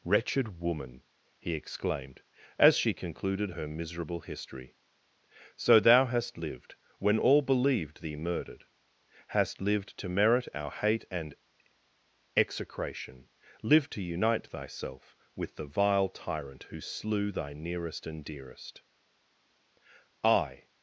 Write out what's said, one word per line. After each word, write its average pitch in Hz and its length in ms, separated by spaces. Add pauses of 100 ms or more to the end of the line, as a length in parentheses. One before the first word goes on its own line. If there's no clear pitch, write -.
Wretched 104 560
woman!" 73 440 (340)
he 85 160
exclaimed, 71 680 (360)
as 151 180
she 110 180
concluded 95 580
her 80 180
miserable 82 540
history, 65 540 (840)
"so 113 240
thou 120 240
hast 120 320
lived, 73 380 (240)
when 104 200
all 139 220
believed 127 600
thee 78 140
murdered; 78 500 (640)
hast 101 320
lived 101 360
to - 100
merit 107 460
our 73 180
hate 107 400
and 80 240 (1040)
execration; 71 880 (340)
lived 139 300
to 104 100
unite 92 460
thyself 67 680 (180)
with 87 220
the 76 100
vile 98 400
tyrant 73 580
who 80 140
slew 104 500
thy 78 240
nearest 85 540
and 78 160
dearest!" 67 600 (1400)
"I 80 460 (140)